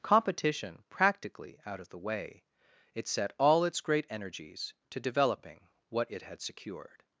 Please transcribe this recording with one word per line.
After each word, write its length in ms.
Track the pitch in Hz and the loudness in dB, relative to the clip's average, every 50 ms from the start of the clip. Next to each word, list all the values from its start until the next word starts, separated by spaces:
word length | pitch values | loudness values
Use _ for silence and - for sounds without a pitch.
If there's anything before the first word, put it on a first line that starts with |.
| - | 4
Competition 800 | - 202 226 - - 185 - - 151 151 - - 92 82 - - _ | 6 6 6 6 2 -4 0 0 0 0 0 -6 -8 -10 -14 -20 _
practically 680 | - - 185 202 - _ - 101 _ - 80 76 - - _ | 0 4 4 4 4 _ -10 -10 _ -10 -12 -12 -14 -12 _
out 140 | 104 101 92 | -8 -8 -8
of 100 | 90 - | -10 -12
the 80 | - | -12
way, 460 | 90 90 104 110 104 85 78 - 90 _ _ _ _ _ _ _ _ _ _ _ | -8 -4 -4 -2 -2 -4 -8 -12 -16 _ _ _ _ _ _ _ _ _ _ _
it 120 | 113 - | -8 -6
set 260 | - - 123 101 101 - | -2 -2 -2 -2 -2 0
all 260 | - 135 147 156 165 175 | 4 6 6 6 6 4
its 180 | 175 - - | 2 -2 -4
great 260 | - - 151 151 151 - | 0 0 0 0 0 -4
energies 640 | 110 110 101 95 - - 78 78 90 - - - - _ _ _ | -8 -8 -6 -8 -8 -10 -14 -14 -12 -12 -12 -12 -12 _ _ _
to 100 | - 127 | -10 -4
developing 680 | 120 131 123 143 139 127 104 - - 87 80 82 _ _ _ _ _ _ | -4 0 4 4 4 4 2 -2 -6 -18 -18 -20 _ _ _ _ _ _
what 200 | 113 117 117 - | 0 0 0 0
it 140 | 107 92 - | -4 -10 -8
had 180 | - 95 - | -10 -12 -10
secured. 640 | - - - - - 110 92 78 71 - - _ _ _ _ _ | -10 -10 -10 -10 -10 -8 -8 -8 -10 -14 -18 _ _ _ _ _